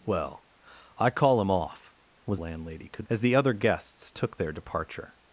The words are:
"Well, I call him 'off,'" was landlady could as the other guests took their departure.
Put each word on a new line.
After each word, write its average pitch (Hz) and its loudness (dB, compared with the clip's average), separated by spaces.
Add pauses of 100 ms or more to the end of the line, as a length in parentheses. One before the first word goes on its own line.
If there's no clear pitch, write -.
"Well, 78 -2 (500)
I 123 4
call 131 4
him 98 2
'off,'" 85 -2 (320)
was 98 -2
landlady 82 -10
could - -12
as 117 0
the 123 4
other 131 4
guests 104 -2
took - -4
their 80 -2
departure. - -8 (140)